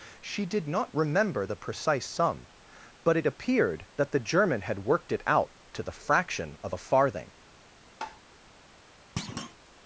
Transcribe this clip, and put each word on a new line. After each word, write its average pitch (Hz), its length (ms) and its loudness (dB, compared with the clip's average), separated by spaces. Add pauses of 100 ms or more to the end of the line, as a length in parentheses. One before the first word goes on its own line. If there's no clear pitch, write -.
(180)
She - 280 -4
did 180 200 -2
not 180 280 -2
remember 151 500 2
the 101 140 -4
precise 131 500 -2
sum, 107 400 0 (560)
but 165 140 4
it 151 80 0
appeared 131 600 2 (120)
that 143 160 0
the 143 60 2
German 151 420 2
had 104 240 -6
worked 156 260 0
it - 160 -2
out 135 240 2 (220)
to - 100 -8
the - 80 -6
fraction 143 720 -2
of 95 140 -6
a 92 40 -4
farthing. 131 540 0 (2500)